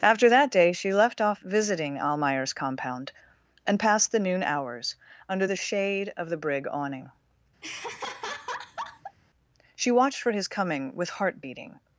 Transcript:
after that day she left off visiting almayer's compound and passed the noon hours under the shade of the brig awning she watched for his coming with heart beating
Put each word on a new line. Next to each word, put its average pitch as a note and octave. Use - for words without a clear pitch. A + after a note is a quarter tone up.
after A3
that C4
day F3
she F#3+
left A3+
off G#3
visiting F3+
almayer's C#3+
compound C3
and G3+
passed G#3+
the A#3
noon F#3
hours C3
under F#3+
the F#3+
shade G3
of E3
the E3
brig C#3+
awning C#3
she -
watched B3+
for A#3+
his G3+
coming C#3+
with E3+
heart -
beating -